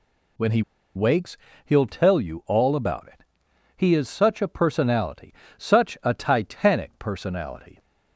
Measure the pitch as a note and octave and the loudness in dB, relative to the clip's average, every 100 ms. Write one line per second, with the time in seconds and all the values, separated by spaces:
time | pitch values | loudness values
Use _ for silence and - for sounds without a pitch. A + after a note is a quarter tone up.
0 | _ _ _ - A2 A2+ G#2 _ _ F#2+ | _ _ _ -4 0 0 -2 _ _ -2
1 | G#2+ E3+ F3+ - - - _ D3 B2 - | 0 0 -4 -18 -20 -20 _ 2 2 2
2 | F3+ F#3 F2 E2 - G#2 C3 D3 G2+ C#2+ | 2 4 -2 -8 -2 0 2 0 -4 -6
3 | - - _ _ _ _ _ _ F#3 D#3+ | -10 -20 _ _ _ _ _ _ 2 2
4 | C3 - A3 - G3 - E3 - B2 A#2 | 0 0 0 0 -8 -2 -2 0 0 0
5 | E2+ - - _ - _ - A3 - - | -2 -10 -20 _ -20 _ 2 2 2 -4
6 | A#2+ A#2+ - B2 G2+ - G#3 D3 D2+ _ | -4 -2 0 -2 -2 0 0 0 -4 _
7 | - F#2+ G2 F2+ D2 B1+ - - _ _ | -8 -6 -6 -6 -8 -12 -18 -20 _ _
8 | _ | _